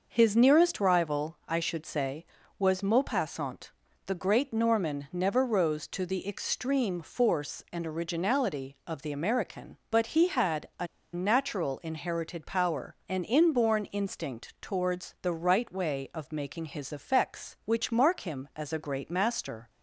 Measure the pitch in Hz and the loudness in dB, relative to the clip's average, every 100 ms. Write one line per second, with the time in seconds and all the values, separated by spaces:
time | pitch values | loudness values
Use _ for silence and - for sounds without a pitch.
0 | _ - 226 208 262 302 349 - 196 180 | _ 2 4 6 8 8 6 2 4 4
1 | 156 147 156 - - 165 - 165 - 151 | 2 -2 -2 -8 -4 -2 -2 -4 -4 -4
2 | 135 147 - _ _ _ 190 185 202 233 | -2 -6 -12 _ _ _ 0 2 2 2
3 | 277 214 156 - 135 - - _ _ _ | 2 -2 -2 -4 -6 -6 -18 _ _ _
4 | - 180 185 220 285 220 233 220 165 143 | -8 -2 2 2 2 0 2 2 0 -2
5 | 139 175 185 226 262 208 160 151 - - | -6 0 2 2 2 2 2 0 -6 -6
6 | 180 190 196 - - - 247 277 226 175 | -2 -2 -4 -8 -6 -4 0 0 0 -2
7 | - - 240 160 147 - - 170 165 156 | -6 0 2 2 -2 -12 -8 -6 -4 -4
8 | 170 165 185 277 233 147 135 - - 151 | -4 -2 0 0 0 -2 -8 -12 -8 -6
9 | 151 143 170 247 - - 131 143 _ 226 | -4 -2 0 0 -2 -8 -14 -18 _ 0
10 | 226 320 349 294 190 151 - - 175 _ | 2 2 2 2 0 0 -6 -8 -8 _
11 | _ 175 190 240 - 208 147 135 160 160 | _ -4 2 2 0 -2 -2 -2 -6 -6
12 | 175 170 160 165 - 190 180 147 - - | -4 -4 -4 -8 -4 0 0 0 -6 -14
13 | - 185 - 269 339 247 226 214 202 202 | -6 -4 2 4 4 4 2 2 -2 -2
14 | 196 - 147 117 - _ - 190 180 180 | -2 -4 -6 -6 -12 _ -4 0 0 -2
15 | - _ 180 165 175 196 240 185 170 139 | -8 _ -4 0 2 2 0 -4 -2 -2
16 | 135 160 143 151 143 - 160 151 135 147 | -4 -10 -6 -6 -6 -6 -8 -8 -8 -10
17 | - 262 - - - - - 226 - 226 | 0 2 2 -6 -16 -12 -2 -2 0 2
18 | 285 359 185 135 139 - 151 160 151 139 | 2 2 -6 -6 -8 -8 -4 -4 -4 -6
19 | - 175 214 - - 113 117 _ | -2 0 0 -2 -8 -10 -12 _